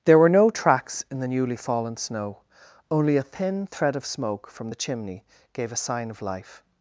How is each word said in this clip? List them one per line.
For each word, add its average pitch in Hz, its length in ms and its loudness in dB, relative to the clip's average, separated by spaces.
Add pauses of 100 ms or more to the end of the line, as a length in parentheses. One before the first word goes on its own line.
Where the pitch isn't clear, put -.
There 160 120 8
were 165 120 8
no 202 200 6
tracks - 640 0
in 135 80 -8
the 127 80 -4
newly 127 320 -2
fallen 117 400 -4
snow. 104 420 -8 (500)
Only 151 280 2
a 135 40 2
thin 190 480 -4
thread 143 280 0
of - 80 -8
smoke 107 440 -6
from 113 220 -10
the 117 60 -8
chimney 110 500 -8 (300)
gave 117 180 -6
a 117 40 -8
sign 120 340 -6
of 107 100 -14
life. 95 420 -8 (180)